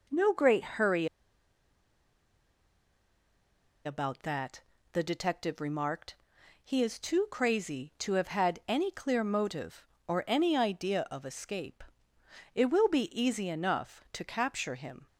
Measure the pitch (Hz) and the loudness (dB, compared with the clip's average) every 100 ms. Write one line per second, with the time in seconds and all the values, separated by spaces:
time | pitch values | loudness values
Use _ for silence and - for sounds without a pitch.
0 | _ 294 403 381 277 208 - - 214 180 | _ 2 2 6 6 4 0 0 2 2
1 | 160 _ _ _ _ _ _ _ _ _ | 0 _ _ _ _ _ _ _ _ _
2 | _ _ _ _ _ _ _ _ _ _ | _ _ _ _ _ _ _ _ _ _
3 | _ _ _ _ _ _ _ _ 151 143 | _ _ _ _ _ _ _ _ -10 -4
4 | 139 131 165 143 131 - _ _ _ 175 | -4 -4 -4 -4 -4 -10 _ _ _ -4
5 | 160 165 180 170 170 156 147 151 147 160 | -2 -2 -2 -2 -4 -4 -4 -2 -2 -4
6 | - - _ _ - _ - 262 226 - | -10 -20 _ _ -20 _ -4 0 0 -2
7 | - 339 415 - 247 220 175 139 139 _ | -2 0 0 0 2 2 -2 -8 -10 _
8 | - 190 185 202 180 170 - 247 392 - | 0 0 0 2 2 2 -2 0 0 -2
9 | 277 247 214 208 208 165 82 - _ _ | 0 0 2 0 0 -2 -8 -12 _ _
10 | - 175 - 196 254 294 220 185 185 196 | -2 -2 2 2 4 4 2 0 -2 -2
11 | - 135 135 - - 202 143 _ - _ | -2 -8 -10 -12 -8 -8 -8 _ -20 _
12 | _ _ _ - - - 247 339 440 311 | _ _ _ -20 -8 0 2 4 4 4
13 | 214 - 247 214 185 160 185 151 - - | 0 0 0 0 -4 -2 -2 -2 -4 -16
14 | - - 180 - 254 - - 127 135 127 | -18 -12 -8 -4 -4 -4 -6 -8 -10 -14
15 | - | -20